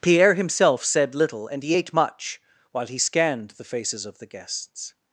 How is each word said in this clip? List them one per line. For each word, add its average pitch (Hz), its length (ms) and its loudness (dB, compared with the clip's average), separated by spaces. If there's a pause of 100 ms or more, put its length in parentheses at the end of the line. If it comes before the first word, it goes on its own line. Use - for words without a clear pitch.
Pierre 175 320 6
himself 170 500 2
said 139 320 0
little 123 320 -2
and 139 160 -10
he 156 120 0
ate 175 200 0
much, - 480 -2 (300)
while 120 160 -4
he 127 120 -10
scanned 135 520 0
the - 140 -18
faces 110 400 -6
of 101 140 -14
the 107 80 -14
guests. - 680 -14 (200)